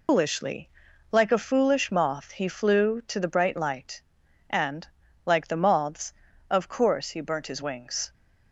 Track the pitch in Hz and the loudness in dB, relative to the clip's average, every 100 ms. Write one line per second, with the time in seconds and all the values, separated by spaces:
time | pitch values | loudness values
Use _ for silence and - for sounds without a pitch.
0 | - 240 147 - - - - _ - - | 4 2 2 -4 -6 -10 -14 _ -20 -20
1 | _ 220 220 226 - 269 269 277 - 185 | _ 2 4 2 2 2 4 2 0 0
2 | 147 135 - - 185 - 208 202 214 226 | 0 -2 -12 -6 -6 -2 2 2 2 -2
3 | - 208 180 175 180 170 156 127 - - | -6 -6 -2 0 0 0 -4 -6 -12 -20
4 | _ _ _ _ _ 190 147 151 - _ | _ _ _ _ _ -2 -2 -6 -14 _
5 | _ _ - 165 - 165 190 165 147 156 | _ _ 0 0 2 2 4 4 0 -8
6 | - _ _ _ _ 190 - - 226 - | -16 _ _ _ _ -2 -2 0 2 2
7 | - 165 151 156 - 139 143 127 123 - | -4 -10 -6 -6 -6 -8 -8 -10 -10 -10
8 | - _ _ _ _ | -10 _ _ _ _